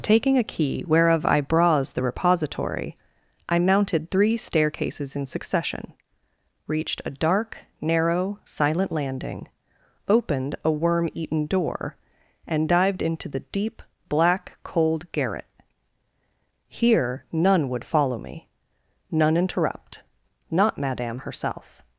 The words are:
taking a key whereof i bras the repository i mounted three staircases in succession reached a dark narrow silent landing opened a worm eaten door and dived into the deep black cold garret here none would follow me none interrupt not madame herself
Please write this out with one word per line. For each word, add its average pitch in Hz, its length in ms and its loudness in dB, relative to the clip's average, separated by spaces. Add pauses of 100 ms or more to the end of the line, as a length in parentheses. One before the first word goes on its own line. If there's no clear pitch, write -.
taking 233 340 4
a 254 80 4
key 135 440 -2
whereof 165 400 4
i 151 140 4
bras 160 500 2
the 135 100 -4
repository - 960 -2 (500)
i 170 120 0
mounted 185 500 2
three 214 260 2
staircases 151 800 -2
in 139 120 -4
succession - 680 -6 (720)
reached 156 400 -4
a 143 60 -4
dark 180 460 -2 (220)
narrow 170 640 0
silent 156 480 -2
landing 135 600 -4 (580)
opened 151 560 0
a 160 80 2
worm 170 420 0
eaten 156 340 -2
door 170 500 -2 (500)
and 156 220 0
dived 185 320 2
into 165 260 -4
the 139 140 -4
deep 202 400 -6 (260)
black 170 560 0
cold 160 480 0
garret 113 360 -4 (1200)
here 139 600 2
none 165 360 2
would 123 160 -4
follow 135 340 0
me 65 300 -12 (640)
none 156 240 4
interrupt - 680 -2 (460)
not 190 280 0
madame 127 420 -4
herself - 600 -8 (180)